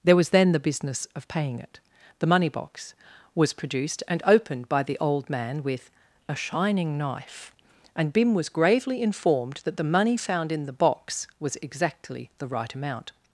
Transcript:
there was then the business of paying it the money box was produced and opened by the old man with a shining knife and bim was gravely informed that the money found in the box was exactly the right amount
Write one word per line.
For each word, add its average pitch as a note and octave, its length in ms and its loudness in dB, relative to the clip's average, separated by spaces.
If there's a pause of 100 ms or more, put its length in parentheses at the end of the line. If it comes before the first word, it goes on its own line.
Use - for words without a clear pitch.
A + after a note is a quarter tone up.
there F3 120 8
was F3 140 4
then F#3+ 220 6
the D#3+ 80 2
business C#3 560 -4
of - 140 -14
paying C3+ 320 -6
it - 200 -18 (400)
the E3 60 0
money F3 220 4
box - 460 -10 (420)
was D#3 180 4
produced C#3 540 -6
and E3+ 180 -2
opened F3+ 420 4
by C#3 160 2
the C#3 160 -4
old D3 300 0
man C3 320 -4
with C3+ 280 -4 (380)
a C#3+ 80 -4
shining F3 640 -2
knife - 560 -8 (420)
and D#3 180 0
bim A#3 200 4
was E3 160 0
gravely A#3+ 520 2
informed D3 640 0
that D#3 100 -4
the D#3 80 -4
money G3 320 2
found E3+ 360 -4
in D3+ 140 -4
the C#3 60 -8
box - 560 0 (120)
was D3 180 -4
exactly C3+ 800 -6
the C#3 100 -8
right A#2 260 -6
amount C3+ 380 -8 (220)